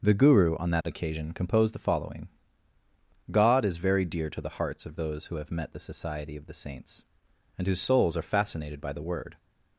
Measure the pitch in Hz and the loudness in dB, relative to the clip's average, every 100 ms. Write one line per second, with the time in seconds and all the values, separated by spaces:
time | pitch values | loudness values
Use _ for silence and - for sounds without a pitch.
0 | 104 104 139 120 85 80 87 85 85 - | 4 6 8 8 6 2 0 0 0 -4
1 | 80 78 78 82 92 110 110 - - 80 | -4 -4 -6 -4 0 2 2 0 -2 -2
2 | 80 - 87 _ _ _ _ _ _ _ | -2 -10 -14 _ _ _ _ _ _ _
3 | _ _ - 104 110 131 104 85 92 98 | _ _ 0 4 6 4 2 0 2 2
4 | 90 82 78 - 76 - 78 71 82 78 | 2 -2 -4 -4 -8 -4 -4 -4 -10 -6
5 | 80 76 - 82 76 85 80 - - - | -4 -4 -6 -8 -4 -6 -6 -8 -8 -6
6 | 82 76 76 76 73 - 73 71 - - | -6 -6 -8 -10 -10 -10 -10 -10 -12 -14
7 | _ _ _ _ _ - 92 92 - 131 | _ _ _ _ _ -4 -2 0 2 4
8 | 92 80 - 101 104 80 76 73 73 73 | 4 0 -2 -2 0 -4 -6 -8 -8 -6
9 | 80 82 - - _ _ _ | -6 -6 -8 -16 _ _ _